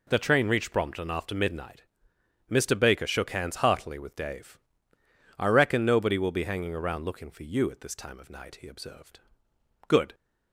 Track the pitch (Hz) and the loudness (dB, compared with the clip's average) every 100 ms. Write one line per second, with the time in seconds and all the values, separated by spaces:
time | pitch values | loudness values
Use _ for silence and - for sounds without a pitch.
0 | _ 123 - 147 107 113 - 104 76 - | _ -2 4 2 4 0 0 -2 -2 -6
1 | 85 82 - 101 101 82 65 - _ _ | -6 -6 -4 -2 -2 -2 -12 -18 _ _
2 | _ _ _ _ _ 123 - 107 117 104 | _ _ _ _ _ 0 2 4 4 4
3 | - - - 101 87 - 127 90 - 71 | 2 -2 -2 -4 -4 0 2 2 -2 -10
4 | 71 - 73 67 - - _ _ _ _ | -10 -8 -8 -8 -14 -20 _ _ _ _
5 | _ _ _ - 101 117 143 127 117 117 | _ _ _ -4 4 4 4 2 4 4
6 | 104 98 92 87 85 95 87 82 85 80 | 4 0 0 -2 -2 -4 -4 -4 -4 -4
7 | 82 - 76 - 76 113 110 - - - | -6 -8 -16 -14 -6 -2 -2 -4 -14 -12
8 | 76 65 65 69 65 - 73 69 - - | -14 -16 -18 -16 -16 -16 -18 -16 -18 -18
9 | - - _ _ _ _ _ _ _ 139 | -20 -20 _ _ _ _ _ _ _ 2
10 | 76 - _ _ _ | 2 -12 _ _ _